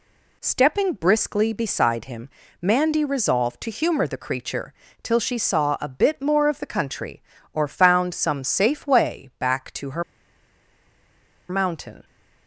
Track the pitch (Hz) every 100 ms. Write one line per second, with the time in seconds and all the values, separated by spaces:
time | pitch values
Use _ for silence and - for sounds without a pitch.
0 | _ _ _ _ - - 269 - 392 247
1 | 170 214 - 202 226 214 226 - 120 117
2 | 120 117 123 _ - _ 180 240 320 302
3 | 294 269 - 127 123 - - - 339 302
4 | 151 131 - 131 - 123 - _ - _
5 | - 226 - 240 - 170 147 143 143 127
6 | 254 311 277 294 294 285 - 214 139 -
7 | 90 - _ - _ 156 147 - 180 180
8 | 180 - 170 143 135 - 208 294 - 254
9 | 139 73 - _ 127 131 - - 139 151
10 | 175 _ _ _ _ _ _ _ _ _
11 | _ _ _ _ - 190 190 165 - -
12 | - _ _ _